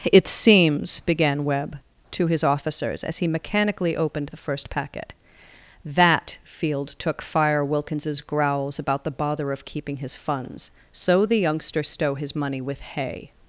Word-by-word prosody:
"It 190 - +7
seems," 175 -8 +7
began 150 -4 +1
Webb, 145 0 -3 0.3
to 175 -2 -1
his 165 -2 0
officers, 145 +2 -1
as 160 - -3
he 175 - -1
mechanically 180 +1 -1
opened 150 -2 -3
the - - -16
first 140 -2 -5
packet, - - -8 0.7
"that 165 +2 +3
Field 145 -3 -5
took 160 -3 -4
fire 150 -2 +1
Wilkins's 150 0 -4
growls 145 -1 -2
about 140 -1 -3
the 160 - -5
bother 150 0 -4
of 135 0 -8
keeping 145 -2 -8
his 135 -1 -3
funds, 140 -4 -5 0.2
so 185 +3 +4
the 230 0 +2
youngster 155 -3 -1
stow 145 -1 0
his 140 0 -7
money 140 -3 -4
with 140 +1 -7
Hay. - - -8
150 Hz, 155 wpm, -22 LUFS, 140-160 Hz, 0.7 s, It